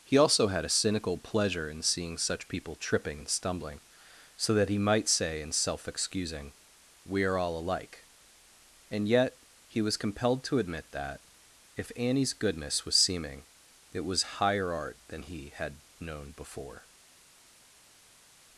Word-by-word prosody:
He 135 - +4
also 150 -5 +7
had 95 -2 -2
a - - -7
cynical 105 -5 +3
pleasure 90 -7 -1
in 80 +2 -12
seeing 85 +1 +1
such - - -1
people - - -8
tripping 75 - -3
and 75 - -15
stumbling, 80 -6 -3 0.6
so 110 - +2
that 100 -2 +4
he 100 0 0
might 105 +2 +3
say 80 -1 +3
in 75 +1 -11
self 80 - 0
excusing, 80 -6 -5 0.5
"We 95 +1 0
are 95 0 +1
all 85 -2 -2
alike." 90 +3 -6 0.8
And 105 0 -2
yet 125 +2 +3 0.2
he 115 - -3
was 105 0 +1
compelled 120 +5 -1
to 140 - +1
admit 85 -8 -5
that 70 -1 -8 0.5
if - - -8
Annie's 125 +2 +1
goodness - - -1
was - - +5
seeming 75 -7 +3 0.4
it - - -6
was - - 0
higher 100 -3 +1
art 85 -3 -7
than - - -12
he 70 - -13
had 70 0 -9 0.2
known 75 -4 -11
before. - - -14
90 Hz, 150 wpm, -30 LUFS, 80-105 Hz, 0.8 s, also